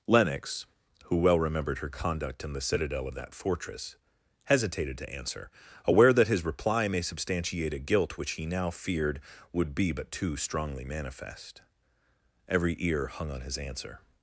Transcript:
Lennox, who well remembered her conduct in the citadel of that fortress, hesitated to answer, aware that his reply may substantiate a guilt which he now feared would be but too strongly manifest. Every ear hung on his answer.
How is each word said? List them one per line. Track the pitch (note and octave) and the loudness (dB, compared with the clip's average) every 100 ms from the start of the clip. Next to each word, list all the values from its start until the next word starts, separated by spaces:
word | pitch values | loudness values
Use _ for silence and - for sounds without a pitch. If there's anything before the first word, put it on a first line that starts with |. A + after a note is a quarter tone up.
| - | 8
Lennox, | A#2 F2+ C#2+ - - - _ _ _ | 6 6 0 -6 -12 -14 _ _ _
who | - F2 | -2 4
well | F2+ E2+ | 6 6
remembered | D#2+ D#2+ D2 C#2 | 4 0 -2 -4
her | D2 | -6
conduct | - F2 D#2+ C#2+ C2 | -4 -4 -2 -6 -8
in | D2+ | -8
the | C#2 | -6
citadel | - D#2 D2+ C2+ | -2 -2 -2 -4
of | C2 | -6
that | B1+ B1+ | -8 -12
fortress, | - G2 F2+ - - - - _ _ _ _ | -6 -2 -2 -4 -12 -14 -16 _ _ _ _
hesitated | - C#3 G#2+ F2 D2 C2 | 2 2 2 -4 -6 -6
to | D2 | -10
answer, | C2+ B1 - - - - - | -10 -10 -10 -14 -20 -20 -4
aware | - F#2+ B2 | 4 10 10
that | B2 G#2 | 8 6
his | G2 | 4
reply | E2 - A2 A2+ G#2 | 0 -2 0 0 0
may | F#2+ | 0
substantiate | E2+ D#2+ - F2+ E2+ F2 D#2 | -2 -6 -4 -2 -2 -2 -4
a | C#2+ | -4
guilt | C#2+ G2+ E2 - | 0 2 2 -4
which | D2 | -8
he | - | -6
now | D#2+ F2+ F2+ | -4 -2 -4
feared | - - E2+ D2+ D2 - - - | -4 -4 0 0 -2 -10 -20 -6
would | F2 D#2 | -2 -2
be | C#2 F#2 | 0 0
but | D2 - | 0 -6
too | - F2+ C#2+ | -4 -4 -4
strongly | - D#2+ D2+ C2+ | -4 -4 -4 -6
manifest. | B1+ D#2 C#2+ - - - - - _ _ _ _ _ _ _ _ - | -6 -6 -6 -10 -14 -14 -18 -20 _ _ _ _ _ _ _ _ 0
Every | F2+ E2+ D#2+ | 2 2 0
ear | E2+ D2+ C2+ | -2 -2 -4
hung | - D#2 | -6 -8
on | C2+ | -6
his | B1+ C#2+ | -8 -8
answer. | C#2 C2+ C2+ C2+ _ _ | -8 -10 -12 -16 _ _